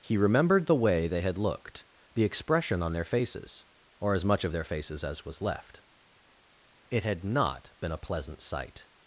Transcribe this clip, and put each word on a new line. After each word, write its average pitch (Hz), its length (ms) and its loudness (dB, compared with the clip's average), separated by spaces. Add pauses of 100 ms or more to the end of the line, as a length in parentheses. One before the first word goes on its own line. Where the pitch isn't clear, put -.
He 110 160 0
remembered 151 500 4
the 165 80 6
way 95 320 4
they 85 140 0
had 90 160 0
looked, - 480 -4 (300)
the 113 80 4
expression 107 600 0
on 82 80 0
their 85 140 -2
faces, - 600 -4 (340)
or 104 140 0
as 90 120 0
much 101 180 4
of 87 80 0
their 82 140 -2
faces 78 400 -6
as 73 200 -8
was - 160 -12
left. - 420 -6 (1080)
It 113 140 0
had 98 200 -2
not 98 460 -2 (100)
been 85 120 -4
a 78 60 -6
pleasant 76 440 -8
sight. - 460 -8 (220)